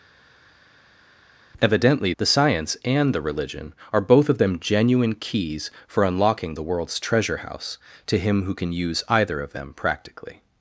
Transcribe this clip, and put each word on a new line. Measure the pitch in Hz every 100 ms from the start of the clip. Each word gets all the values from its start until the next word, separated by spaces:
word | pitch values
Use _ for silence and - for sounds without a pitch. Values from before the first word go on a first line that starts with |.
| _ _ _ _ _ _ _ _ _ _ _ _ _ _ _ -
Evidently, | 110 104 120 147 98 85
the |
science | 104 - 143 87 78 -
and | 120 139 147
the | 87
religion | 76 73 67 76 78 - -
are | 107
both | 98 139 147
of | 127
them | 101 90
genuine | - 104 120 127 117
keys | 110 - 113 82 76 - - -
for | -
unlocking | 98 90 104 110 82
the | 78
world's | 80 87 82 -
treasure- | - 113 98 80
house | - - - - - - -
to | 104
him | 101 101
who | 92
can | 92 90
use | 85 85 80 -
either | 113 104 76
of | 71
them | 69 71
practically. | - 85 71 - - - - _ _